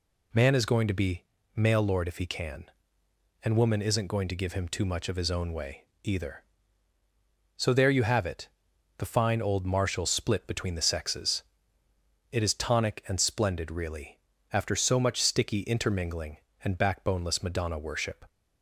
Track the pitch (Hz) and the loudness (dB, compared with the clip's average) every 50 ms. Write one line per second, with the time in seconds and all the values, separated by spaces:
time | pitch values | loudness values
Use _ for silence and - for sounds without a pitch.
0 | _ _ _ _ _ _ - 113 120 135 139 131 110 - 120 117 113 104 98 95 | _ _ _ _ _ _ 2 4 4 6 4 4 2 2 2 2 2 2 2 2
1 | 98 92 90 - _ _ _ _ _ _ _ 110 110 113 113 110 107 98 95 90 | 2 0 0 -4 _ _ _ _ _ _ _ 2 4 4 4 4 4 2 2 0
2 | 87 87 - - 90 - - - 82 78 67 82 87 - _ _ _ _ _ _ | 0 -2 -4 -6 -8 -6 -6 -8 -8 -8 -10 -12 -16 -20 _ _ _ _ _ _
3 | _ _ _ _ _ _ _ _ - 113 110 113 120 113 107 104 101 107 104 113 | _ _ _ _ _ _ _ _ -2 0 2 4 4 4 2 0 0 0 0 -2
4 | 101 87 104 101 95 90 95 90 95 87 - 98 90 87 - - 104 92 87 85 | -2 -2 -2 -2 -2 -2 -2 -2 -4 -2 -2 -4 -4 -4 -2 -2 -2 -2 -2 -2
5 | - - 90 92 87 85 90 87 87 85 82 80 71 67 73 - _ _ _ _ | -4 -4 -4 -2 -2 -2 0 -2 -2 -2 -4 -6 -6 -8 -10 -16 _ _ _ _
6 | - 107 98 90 80 69 - - _ _ _ _ _ _ _ _ _ _ _ _ | -4 -4 -2 -2 -4 -8 -10 -14 _ _ _ _ _ _ _ _ _ _ _ _
7 | _ _ _ _ _ _ _ _ _ _ _ - - 131 127 131 131 135 139 131 | _ _ _ _ _ _ _ _ _ _ _ -2 0 2 4 6 6 6 6 4
8 | 117 107 123 120 90 80 67 - - _ _ _ _ _ _ _ _ _ _ - | 4 4 2 2 0 -2 -8 -8 -16 _ _ _ _ _ _ _ _ _ _ -8
9 | 139 - - 123 113 113 113 113 104 101 98 98 92 92 92 95 98 92 - - | -8 0 0 2 2 2 2 0 0 0 0 0 0 0 2 2 2 0 0 -2
10 | 85 - - - - - 107 92 _ - 90 - - 92 85 80 - - - 80 | -2 0 -2 -2 0 0 0 0 _ -6 -8 -6 -4 -6 -4 0 0 0 0 -2
11 | - - - - - - - - _ _ _ _ _ _ _ _ _ _ _ _ | -4 -6 -6 -4 -2 -4 -4 -4 _ _ _ _ _ _ _ _ _ _ _ _
12 | _ _ _ _ _ _ - 117 107 98 - - - - 120 117 113 107 - - | _ _ _ _ _ _ -2 0 0 0 0 -2 0 2 4 4 4 2 -2 -6
13 | _ - 98 87 - - - - 110 98 92 85 82 80 82 85 85 78 80 78 | _ -6 -2 -2 -2 -2 0 0 0 0 2 -2 -6 -6 -4 -6 -6 -6 -6 -10
14 | 71 - - _ _ _ _ _ _ _ - 101 - - 104 - - - 131 127 | -12 -14 -20 _ _ _ _ _ _ _ -2 -2 0 0 -2 0 2 2 2 4
15 | 123 123 - - - - - - 117 - 110 101 - - 117 113 - 113 104 95 | 2 2 0 0 -2 0 2 0 0 0 -2 -4 0 0 -2 0 0 0 0 0
16 | 87 85 82 82 80 76 76 - _ _ _ _ - 104 95 - 101 98 92 - | -2 -4 -4 -6 -8 -8 -10 -16 _ _ _ _ -4 -4 0 2 2 2 0 0
17 | _ 98 95 90 87 85 - - - 92 87 92 87 85 82 78 76 78 73 - | _ -2 -2 0 -2 -2 -4 -2 -4 -2 -2 -2 -2 -2 -4 -6 -8 -8 -6 -6
18 | - - - _ - - _ _ _ _ _ _ | -6 -6 -8 _ -20 -20 _ _ _ _ _ _